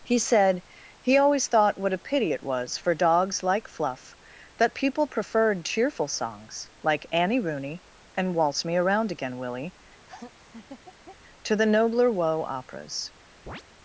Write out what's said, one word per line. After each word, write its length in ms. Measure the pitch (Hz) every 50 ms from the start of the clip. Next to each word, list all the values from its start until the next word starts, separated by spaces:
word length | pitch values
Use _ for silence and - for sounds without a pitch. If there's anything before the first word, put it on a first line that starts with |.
| -
He 140 | - 240
said 460 | 240 - - 240 214 196 190 185 180 - - - - - - - -
he 160 | - 247 262
always 320 | 277 277 285 285 277 -
thought 300 | - - 220 208 208 -
what 160 | - 196 196 185
a 40 | 180
pity 340 | - - 277 285 226 165
it 100 | 139 -
was 360 | - 135 131 123 123 120 -
for 180 | - - 175 170
dogs 480 | 156 180 165 165 175 190 196 185 -
like 240 | - 185 190 220 -
Fluff 480 | - - - 156 135 127 - - - - - - - - - - - - -
that 160 | 220 233 -
people 320 | - 269 269 - 302 302
preferred 580 | 262 - 226 196 - - 220 226 220 202 180 156
cheerful 420 | - - 220 233 294 - - 151
songs 640 | 143 - - 127 113 110 104 107 110 - - - - - -
like 240 | - 156 151 147 - -
"Annie 300 | - 170 175 185 233 262
Rooney" 420 | 208 165 151 139 139 139 156 180 - - - - - - -
and 220 | - 185 185 175
"Waltz 300 | 170 160 147 139 - -
me 120 | 165 170
around 360 | 180 175 190 196 214 226 208
again, 260 | 175 - 139 127 127 123
Willie" 380 | 127 123 123 127 139 185 - - - - - - - - - - 233 247 _ - - - - 226 202 - 269 - - 370 - - - 339 381 - - - - - -
to 100 | - 220
the 100 | 202 220
nobler 460 | 220 214 214 226 233 226 240 247 247
woe 320 | 220 180 165 160 160 160
operas. 680 | - - 135 131 127 - - 69 - 147 - - - - - - - - - - - - - - - - - -